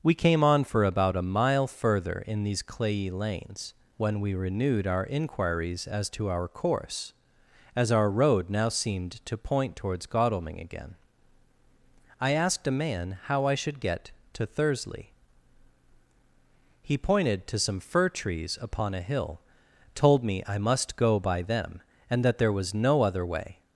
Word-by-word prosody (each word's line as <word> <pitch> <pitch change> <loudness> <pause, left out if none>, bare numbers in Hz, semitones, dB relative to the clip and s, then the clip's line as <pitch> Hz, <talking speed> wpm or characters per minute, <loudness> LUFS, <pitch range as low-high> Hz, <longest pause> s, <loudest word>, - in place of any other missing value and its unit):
We 165 +1 +6
came 165 -1 +5
on 145 -1 +7
for 115 -4 +2
about 95 -1 +2
a 90 - 0
mile 130 +9 +2
further 115 -7 -1
in 105 -1 -3
these 100 -3 -2
clayey 105 -4 -3
lanes, 100 0 -6 0.2
when 105 -1 -1
we 100 -1 -2
renewed 100 +4 0
our 95 0 0
inquiries 90 - -3
as 105 -2 -3
to 105 - -5
our 90 -1 -2
course, - - -3 0.6
as 120 -1 +2
our 105 -2 +5
road 105 - +3
now 105 +2 +1
seemed 110 -3 -3
to 115 - -5
point 135 0 -2
towards 90 -3 -5
Godalming 105 -9 0
again. 80 - -13 1.2
I 130 +2 +2
asked 165 +4 +2
a 140 - +1
man 95 - -3
how 140 -1 +1
I 140 - +4
should 140 0 -3
get - - -4 0.2
to 115 - -4
Thursley? 145 +2 -2 1.7
He 145 - -1
pointed 140 - +1
to 110 - -3
some 100 -1 +1
fir 180 - +2
trees 90 - -4
upon 110 -4 -4
a 95 - -5
hill, 90 - -4 0.5
told 145 -3 +6
me 95 -4 -2
I 100 0 -3
must 120 +6 +1
go 110 -3 +4
by 90 -2 -1
them, 90 -3 -4 0.3
and 125 +1 +1
that 125 - +3
there 115 -2 +4
was 95 -1 -2
no 130 +8 +4
other 95 -3 0
way. 90 +2 -7
105 Hz, 160 wpm, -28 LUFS, 95-130 Hz, 1.7 s, on